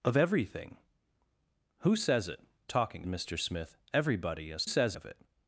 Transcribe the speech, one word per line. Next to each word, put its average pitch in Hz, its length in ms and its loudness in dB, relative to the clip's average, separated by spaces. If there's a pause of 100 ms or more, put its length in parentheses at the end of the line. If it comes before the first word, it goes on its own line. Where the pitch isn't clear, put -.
"Of 123 140 4
everything." 165 600 0 (1040)
"Who 208 140 6
says 123 320 2
it?" 76 160 -10 (240)
talking 98 400 0
Mister 90 300 -4
Smith. 82 400 -6 (160)
"Everybody 87 580 0
is 78 160 -4
says 120 320 2
of - 120 -12
it." 52 120 -16 (300)